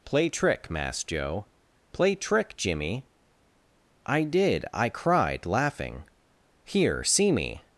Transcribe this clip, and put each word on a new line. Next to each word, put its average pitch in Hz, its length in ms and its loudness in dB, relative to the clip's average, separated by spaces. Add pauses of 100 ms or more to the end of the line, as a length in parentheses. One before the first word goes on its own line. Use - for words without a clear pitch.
Play 160 240 2
trick, - 400 0
Mass 71 340 -4
Joe. 80 440 -4 (460)
Play 190 220 2
trick, 208 420 -2
Jimmy." 85 500 -4 (1000)
"I 151 160 2
did," 151 500 2
I 113 160 0
cried, 113 560 0
laughing. 85 600 -2 (580)
"Here; 98 400 0
see 202 280 4
me." 69 320 -2 (140)